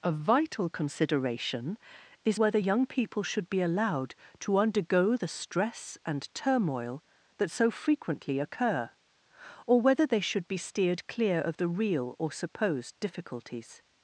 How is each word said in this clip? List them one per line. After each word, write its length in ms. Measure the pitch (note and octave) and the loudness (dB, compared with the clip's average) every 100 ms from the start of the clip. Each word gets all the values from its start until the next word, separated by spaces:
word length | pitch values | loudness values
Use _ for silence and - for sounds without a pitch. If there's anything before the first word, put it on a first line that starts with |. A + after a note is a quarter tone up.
A 80 | F3+ | -2
vital 560 | D3+ D#3 B3+ D#4+ - F3 | -2 4 4 2 -2 -4
consideration 1080 | - D3 - D#3 D3 C3 A#2 - A#2+ B2+ G#3+ - - - - | -2 -4 0 2 2 0 -4 -6 -4 -6 -8 -12 -20 -20 -4
is 160 | A3+ G3+ | -2 2
whether 220 | G#3+ G#3+ | 2 4
young 280 | F#3+ G#3+ | 2 2
people 380 | C4 - A3+ - | 2 0 -2 -4
should 260 | G3 - E3+ | -2 -4 -2
be 120 | F#3+ | 0
allowed 560 | F3 F3 A3 D3 C3 - - - | 2 0 0 -2 -4 -10 -20 -10
to 160 | - G3 | 0 2
undergo 580 | A3 G#3 E3 F3+ F#3+ | 4 2 2 4 4
the 140 | B3 E3 | 2 -2
stress 680 | - - E3+ A3 - - - | -8 -4 -2 -2 -4 -16 -10
and 220 | - C#3+ - | -6 -4 -6
turmoil 680 | - C4+ C4 F3+ C3 A#2+ C3+ _ _ _ - | -4 0 2 2 -2 -4 -8 _ _ _ -4
that 120 | F#3 | -4
so 220 | - A#3 | 2 0
frequently 680 | - - D4+ - C#3+ - C3+ | 2 0 0 -2 -6 -2 -2
occur, 500 | C#3+ - A#3+ D3 A#2 _ _ _ _ - - - - | -4 -2 0 0 -4 _ _ _ _ -20 -20 -14 2
or 140 | B3 | 4
whether 240 | B3 C4+ | 6 4
they 160 | D#4 A3 | 4 2
should 280 | - G3+ F3 | 0 -4 -4
be 80 | F#3+ | -6
steered 500 | - - F3+ F3+ - | -4 0 2 0 -6
clear 340 | - A3 E3 | -2 2 2
of 140 | E3 D#3+ | 0 -2
the 120 | F3 | -2
real 480 | F3 A3 D#3 B2 - | 0 0 0 -2 -4
or 140 | D#3+ | -6
supposed 680 | - E3 - G#3 C#3 - _ | -4 -10 -2 0 0 -6 _
difficulties. 840 | G3 - - A#2+ - A#2+ - - _ _ | -6 -6 -10 -12 -8 -12 -12 -20 _ _